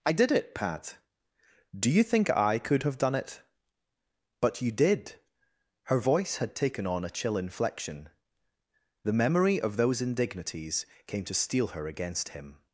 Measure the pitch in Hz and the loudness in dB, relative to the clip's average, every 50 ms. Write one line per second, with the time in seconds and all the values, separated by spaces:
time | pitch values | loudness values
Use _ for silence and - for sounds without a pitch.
0 | _ - 165 170 240 254 302 - - - - - 104 90 80 78 - - - _ | _ 0 4 4 4 4 4 2 0 -2 -6 -4 -2 -2 -2 -4 -10 -14 -18 _
1 | _ _ _ _ _ _ _ _ _ _ _ _ _ _ - 98 101 117 151 202 | _ _ _ _ _ _ _ _ _ _ _ _ _ _ -8 0 0 4 4 4
2 | 226 - - 220 208 - - - 104 107 107 113 - - 147 135 135 151 135 131 | 4 6 4 2 4 4 4 4 4 4 2 0 2 2 2 2 2 0 0 2
3 | 139 131 135 131 - - - - _ _ _ _ _ _ _ _ _ _ _ _ | 0 0 0 -2 -4 -6 -16 -18 _ _ _ _ _ _ _ _ _ _ _ _
4 | _ _ _ _ _ _ _ _ - 120 - - 127 120 110 104 143 180 208 - | _ _ _ _ _ _ _ _ 0 0 0 0 -4 -2 2 4 4 4 4 0
5 | - - - _ _ _ _ _ _ _ _ _ _ _ _ _ _ - 131 127 | -2 -14 -18 _ _ _ _ _ _ _ _ _ _ _ _ _ _ 0 0 2
6 | 107 127 143 180 196 - - - 127 104 - - 143 135 - - 98 92 90 90 | 4 4 2 2 2 -2 -4 -4 -6 -6 -4 -2 -2 -2 -2 -4 -4 -2 -2 -2
7 | 90 87 - - - 113 107 98 92 90 - - 117 107 - - - - 76 73 | -4 -6 -6 -4 -4 -2 -2 -2 -4 -4 -4 -2 -4 -4 -2 -6 -10 -10 -10 -12
8 | 76 78 _ _ _ _ _ _ _ _ _ _ _ _ _ _ _ _ _ _ | -14 -18 _ _ _ _ _ _ _ _ _ _ _ _ _ _ _ _ _ _
9 | _ 107 107 113 113 131 165 175 185 196 202 - - 107 101 107 117 127 131 113 | _ 0 2 2 2 4 4 4 4 4 2 2 -2 -2 0 2 2 2 2 0
10 | 123 123 123 120 123 120 - 90 80 - - 82 80 80 80 - - _ - - | -2 -2 0 -2 -2 -2 -2 -8 -8 -8 -8 -8 -6 -4 -6 -6 -6 _ -20 -20
11 | _ - - 101 95 - 92 - - - - 127 117 98 - 82 76 78 78 - | _ -6 -6 -6 -4 -4 -4 -4 -2 0 0 0 0 -2 -4 -8 -8 -8 -6 -6
12 | 90 87 87 - - - - 76 71 71 71 - _ _ | -6 -4 -4 -6 -8 -8 -10 -12 -14 -14 -18 -20 _ _